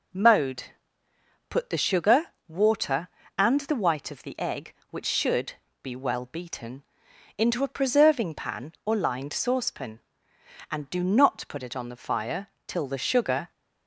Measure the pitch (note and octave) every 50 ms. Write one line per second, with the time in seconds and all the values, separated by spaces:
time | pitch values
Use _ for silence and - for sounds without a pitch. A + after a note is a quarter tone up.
0 | _ _ - F#3 G#3 A#3 A3 F3 C#3+ C3+ C3 - - - - _ _ _ _ _
1 | _ _ _ _ _ _ _ _ _ _ - F3 - _ - D#3 - - G3 F3
2 | D3+ G#3 A#3 D4 E4 - _ _ _ - D#3 F3 G#3 G#3+ A3 - - - C3+ D3+
3 | F3+ _ _ _ - - _ - G3 A3+ C4 C#4+ - - D4+ A#3+ G3+ F3 D#3 D3+
4 | - - D3 - - C#3 - - F3+ D#3 A2+ B2+ F3 - _ _ _ _ - -
5 | - - - - - C4+ E3+ B2 C3+ - - _ _ _ _ _ - C3+ B2 B2+
6 | C3 C3 A#2+ B2 B2+ - - E3 F3+ E3 - - - A#2 B2+ C#3 _ _ _ _
7 | _ _ - - - - _ - A3 A#3 A3+ A#3 C4+ C4+ _ - C4+ B3+ - C#4+
8 | D4+ D#4 D4+ - G#3 E3 D#3+ - - B2 G#2 G#2+ B2 D#3+ _ _ _ G#3+ A3+ G#3+
9 | E3+ C3+ B2 B2+ C#3 D3 - - - A#3+ B3+ C4 A#3 - _ - C#3 A2+ A2 A2
10 | _ _ _ _ _ _ _ _ _ - - - - _ E3 D3+ C#3+ _ - F3+
11 | F3+ F#3 G3+ A#3+ C#4+ - - - - _ - C3+ B2+ A#2+ - C3+ A#2+ A#2+ B2 -
12 | - - B2 A2 G#2+ A#2 C#3+ F#3 G3+ _ _ _ _ - - F3+ D3 B2+ C3+ C3+
13 | - - - B3+ G3+ - B2+ C#3 E3+ - _ _ _ _ _ _ _